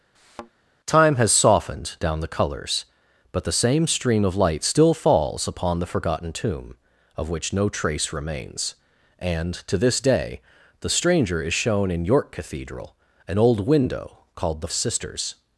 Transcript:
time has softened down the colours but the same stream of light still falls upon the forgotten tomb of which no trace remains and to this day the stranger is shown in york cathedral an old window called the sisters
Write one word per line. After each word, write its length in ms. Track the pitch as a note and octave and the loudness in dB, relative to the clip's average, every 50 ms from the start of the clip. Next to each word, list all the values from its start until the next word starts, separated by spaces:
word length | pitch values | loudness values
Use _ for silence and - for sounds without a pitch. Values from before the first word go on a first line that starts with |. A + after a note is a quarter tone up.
| _ _ _ _ _ _ _ - - _ _ _ _ _ _ _ _ | _ _ _ _ _ _ _ -18 -18 _ _ _ _ _ _ _ _
time 300 | - - D#3 D#3+ D#3 D3 | 4 6 8 8 8 6
has 160 | A#2+ A#2 G2+ | 4 4 4
softened 640 | - - - A#2+ G2+ F2 - - - F2 - - - _ | 4 6 6 6 6 6 2 -2 -10 -10 -10 -12 -6 _
down 200 | - D#2+ D#2 D#2+ | -2 -2 0 -2
the 80 | D#2+ | -4
colours 580 | - - - G2 C#2+ C#2+ - - - - - - _ _ _ _ _ _ _ _ _ | -6 -2 -2 -2 -2 -2 -8 -8 -6 -6 -6 -8 _ _ _ _ _ _ _ _ _
but 140 | - F2+ - | -6 -4 -4
the 80 | F2 E2+ | -2 -2
same 340 | - - A#2 C3+ D#3+ E3+ | 0 0 2 2 2 0
stream 380 | D3+ - - - B2+ A2+ G#2+ G2+ | 0 -2 -2 0 2 2 4 2
of 100 | F#2+ F2 | 2 2
light 280 | G2+ G2 E2+ D#2 D2 - | 2 2 2 2 -2 -4
still 300 | - - D3 D#3 E3 D#3 | 0 4 6 6 6 4
falls 540 | - - D#3+ C3 E2+ D2 B1 G#1 - - | 2 2 4 4 4 2 0 -4 -6 -6
upon 320 | - - - - F2 F2 E2+ | -6 -6 -4 -2 -2 0 -2
the 80 | F2 | -4
forgotten 460 | - - G2 - F2+ D#2+ - E2+ E2 D#2+ | -2 -4 -4 -2 -2 -4 -2 -6 -10 -8
tomb 420 | - - A#2 D#2+ C2+ B1 A#1+ - _ _ _ _ _ _ _ _ | -4 -4 -4 -4 -4 -10 -14 -18 _ _ _ _ _ _ _ _
of 140 | - E2 D#2+ | -8 -4 -4
which 240 | E2+ D#2 - - - | -4 -6 -4 -2 0
no 160 | F#2+ G2+ G#2 | 0 0 0
trace 440 | - - - F2 D2+ D2 - - - | -2 -2 -4 -2 -2 -2 -6 -6 -6
remains 600 | D2 C#2+ D#2+ D2+ C2 G#1 G1+ G1+ - - - - _ _ _ _ _ _ _ _ _ | -8 -6 -6 -8 -8 -10 -12 -10 -8 -8 -8 -10 _ _ _ _ _ _ _ _ _
and 360 | - F2+ E2+ D#2+ E2 F2+ F2 | -4 -4 -2 -2 -2 -4 -6
to 220 | - - - - | -8 -4 -4 -2
this 240 | F2+ A2 B2+ - - | 2 2 2 0 2
day 400 | - C3+ B2 F2+ B1+ A#1 A#1+ - _ _ _ _ _ _ _ _ | 2 2 2 2 0 -6 -10 -14 _ _ _ _ _ _ _ _
the 80 | - G2+ | -6 -4
stranger 520 | - - - E3+ F3+ E3+ B2 E2+ F2+ D#2+ | -2 0 2 2 2 2 2 2 0 -4
is 120 | D2+ E2 - | -2 -2 -4
shown 360 | - - A#2+ G#2+ G2+ G2+ F#2 | -2 0 0 0 2 0 0
in 160 | F2 E2+ E2+ | 0 -2 0
york 260 | F2 B2 C#3+ - - | 2 2 2 2 -2
cathedral 640 | - - - - - C#2 C2 C2+ C2 B1+ G#1+ - _ _ _ _ _ _ _ - | -10 -12 -10 -8 -10 -10 -10 -10 -12 -12 -14 -14 _ _ _ _ _ _ _ -4
an 100 | F#2 G2+ | 2 4
old 220 | A2+ B2 A#2+ G#2 | 4 4 4 2
window 640 | F#2+ A#2+ D#3 D3+ B2+ - C#2 G#1+ G1+ - - _ _ _ _ | 2 2 2 2 2 0 -2 -6 -10 -14 -20 _ _ _ _
called 260 | - - E2 D#2+ D2+ | -4 -4 -4 -4 -4
the 60 | - - | -8 -8
sisters 640 | - - - A#2+ - - - - - - - - - _ _ _ _ | -6 -4 -4 -4 -4 -6 -8 -8 -10 -10 -10 -10 -12 _ _ _ _